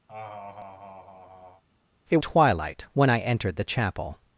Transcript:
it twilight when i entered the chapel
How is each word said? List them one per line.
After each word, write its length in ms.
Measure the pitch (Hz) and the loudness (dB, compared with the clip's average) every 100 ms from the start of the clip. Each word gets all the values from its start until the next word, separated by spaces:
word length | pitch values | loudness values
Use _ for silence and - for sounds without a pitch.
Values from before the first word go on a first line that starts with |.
| _ 110 107 104 101 101 98 95 98 95 95 92 90 92 92 - _ _ _ _ _ | _ -14 -14 -14 -14 -16 -18 -18 -18 -20 -20 -20 -20 -20 -20 -20 _ _ _ _ _
it 120 | 165 | 0
twilight 680 | - 170 143 87 76 69 - | 2 4 6 4 -4 -10 -4
when 160 | 139 135 | 2 4
i 80 | 117 | 4
entered 340 | 107 120 95 | 2 0 -2
the 100 | 87 | -4
chapel 540 | 101 - 104 - - 73 _ | -4 0 -2 -2 -10 -12 _